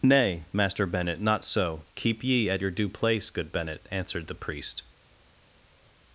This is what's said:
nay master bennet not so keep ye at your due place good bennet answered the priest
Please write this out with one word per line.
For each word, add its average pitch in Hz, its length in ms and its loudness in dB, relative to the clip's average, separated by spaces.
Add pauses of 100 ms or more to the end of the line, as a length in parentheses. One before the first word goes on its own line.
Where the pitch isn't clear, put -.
nay 113 500 6
master 101 320 2
bennet 87 340 -2
not 107 260 0
so 82 520 -2
keep 113 300 -2
ye 123 240 2
at 95 140 0
your 95 100 0
due 101 180 0
place 113 420 -2
good 80 220 -6
bennet 80 380 -6
answered 90 380 -4
the 90 60 -6
priest - 500 -8 (1300)